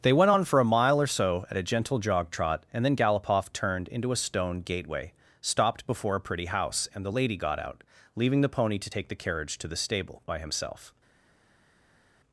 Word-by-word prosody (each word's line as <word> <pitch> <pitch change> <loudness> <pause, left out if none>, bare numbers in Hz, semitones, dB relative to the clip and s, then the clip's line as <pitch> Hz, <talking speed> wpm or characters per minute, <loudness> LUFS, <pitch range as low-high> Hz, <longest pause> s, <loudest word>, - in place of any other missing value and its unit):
They 130 - +7
went 185 +8 +8
on 195 -3 +6
for 140 -3 +6
a 115 -2 +2
mile 130 +5 +6
or 145 - +2
so 95 -5 +1
at 95 - -4
a 95 - -1
gentle 115 +7 0
jog 90 -5 0
trot, 80 0 -2
and 120 +2 -1
then 140 0 +4
Galopoff 105 -4 +2
turned 90 -4 -3
into 125 +1 -2
a 120 - +1
stone 90 0 -2
gateway, 90 0 -6 0.3
stopped - - +1
before 100 -2 -2
a 95 - -3
pretty 85 -1 -5
house, - - -1
and 100 -1 -8
the 100 - -4
lady 125 0 0
got - - -3
out, - - -9 0.3
leaving 130 +5 +2
the 140 - +3
pony 110 -5 0
to 105 +3 -8
take 100 -4 -6
the - - -8
carriage 75 -2 -4
to - - -8
the - - -8
stable - - -2
by 80 - -5
himself. 75 -1 -6
105 Hz, 210 wpm, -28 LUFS, 90-125 Hz, 0.3 s, went